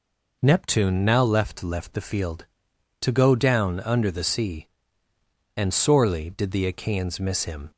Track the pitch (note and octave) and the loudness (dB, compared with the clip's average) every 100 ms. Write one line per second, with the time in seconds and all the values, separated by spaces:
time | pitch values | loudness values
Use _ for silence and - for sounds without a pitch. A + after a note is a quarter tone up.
0 | _ _ _ _ B2+ F3 - - G2 F#2 | _ _ _ _ 4 4 2 0 2 2
1 | G2+ B2 B2 G#2+ G#2 - F2 F2 - G#2+ | 2 4 4 2 0 -6 -6 -6 -6 -10
2 | - G#2 F2+ E2 - _ _ _ _ _ | -6 -4 -4 -8 -16 _ _ _ _ _
3 | - B2 C3 B2 C3+ A#2+ G2 F2+ G#2+ A#2+ | -2 4 4 4 4 2 0 -2 -2 0
4 | G#2 F2 F2 - G#2+ D#2+ - _ _ _ | 0 -2 -4 -4 -4 -6 -14 _ _ _
5 | _ _ _ _ _ - G2 - - D3 | _ _ _ _ _ -4 -2 0 4 4
6 | A2+ E2+ D#2+ - G2+ G2 F#2 - - G2 | 4 0 -6 -6 -2 0 -2 -4 -4 -4
7 | F2+ - F#2+ F#2 - D#2 C#2+ | -4 -4 -4 -4 -6 -10 -12